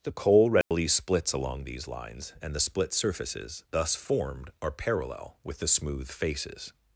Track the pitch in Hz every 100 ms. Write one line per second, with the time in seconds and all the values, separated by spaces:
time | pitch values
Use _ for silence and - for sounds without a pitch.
0 | - - 101 104 117 104 - 85 82 -
1 | - 90 - 69 65 65 64 64 64 62
2 | 57 57 - - 80 73 - 98 92 -
3 | 107 - 57 - 55 - _ 82 82 -
4 | - 139 69 65 65 _ 80 - - 104
5 | 62 - - _ 73 73 73 - 76 69
6 | 65 - 82 73 - - - _ _